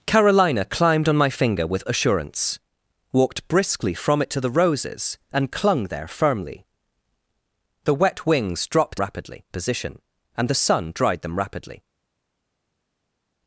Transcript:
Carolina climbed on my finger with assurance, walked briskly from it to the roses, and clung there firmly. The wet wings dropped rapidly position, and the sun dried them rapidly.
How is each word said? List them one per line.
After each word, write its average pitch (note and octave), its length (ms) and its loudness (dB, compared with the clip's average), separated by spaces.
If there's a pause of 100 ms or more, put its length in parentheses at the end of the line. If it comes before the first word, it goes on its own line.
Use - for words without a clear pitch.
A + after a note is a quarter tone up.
Carolina G3 600 4
climbed D#3+ 420 2
on D#3 80 2
my D3 140 4
finger G#2+ 360 0
with F#2 200 -2
assurance, G2+ 760 -2 (520)
walked - 360 0
briskly D3+ 460 0
from D3 280 0
it C3+ 100 -2
to C#3 100 -4
the B2 100 -2
roses, - 680 -2 (140)
and C#3 200 -2
clung F3 320 2
there D#2 240 -8
firmly. G#2+ 560 -2 (1200)
The D3 100 2
wet E3 320 0
wings A2 400 0
dropped - 340 0
rapidly - 480 -6
position, - 520 -6 (360)
and A#2+ 120 0
the C3+ 120 0
sun F#2 340 0
dried G2+ 280 0
them E2+ 160 -6
rapidly. - 440 -8 (1700)